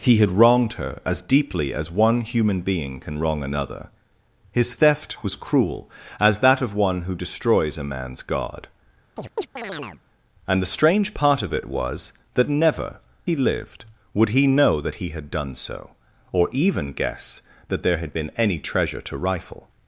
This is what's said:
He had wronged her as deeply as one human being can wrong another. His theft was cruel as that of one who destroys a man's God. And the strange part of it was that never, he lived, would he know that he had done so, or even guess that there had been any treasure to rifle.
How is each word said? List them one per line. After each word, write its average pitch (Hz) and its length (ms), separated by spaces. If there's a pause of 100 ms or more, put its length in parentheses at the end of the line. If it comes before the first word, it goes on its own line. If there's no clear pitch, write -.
He 120 160
had 104 140
wronged 117 420
her 67 320
as 87 160
deeply 85 540
as 78 160
one 110 300
human 107 420
being 76 360
can 76 200
wrong 78 240
another. 69 460 (600)
His 123 220
theft - 500
was 101 120
cruel 87 560 (280)
as 104 200
that 131 200
of 110 140
one 95 280
who 92 120
destroys 87 640
a 76 60
man's 65 400
God. - 440 (1800)
And 95 160
the 92 40
strange 190 460
part 147 300
of 82 100
it 73 140
was 65 460 (220)
that 123 140
never, 143 520 (240)
he 170 100
lived, 82 500 (300)
would 104 140
he 135 180
know 131 340
that 76 160
he 90 120
had 78 200
done 69 280
so, - 380 (360)
or 113 220
even 123 400
guess - 500 (240)
that 92 160
there 87 140
had 80 160
been 76 240
any 98 240
treasure 76 400
to - 160
rifle. 90 520 (180)